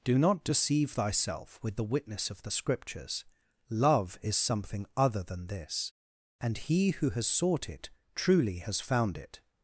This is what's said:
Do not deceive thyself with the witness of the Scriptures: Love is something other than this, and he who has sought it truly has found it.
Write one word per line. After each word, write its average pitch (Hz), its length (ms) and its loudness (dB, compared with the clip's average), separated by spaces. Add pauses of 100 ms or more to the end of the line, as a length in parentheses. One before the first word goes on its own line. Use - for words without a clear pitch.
Do 127 140 4
not 170 260 4
deceive 147 480 2
thyself - 680 -4
with 107 140 -4
the 117 80 -2
witness 107 480 -4
of 101 100 -14
the 104 100 -10
Scriptures: - 720 -4 (460)
Love 113 520 2
is 107 140 -2
something 101 500 -2 (100)
other 113 280 2
than 90 240 -8
this, 92 440 -8 (480)
and 117 160 0
he 185 360 2
who 143 180 0
has 113 180 -2
sought - 400 0
it - 220 -12 (260)
truly 117 440 4
has - 200 -4
found 113 380 0
it. - 240 -16 (220)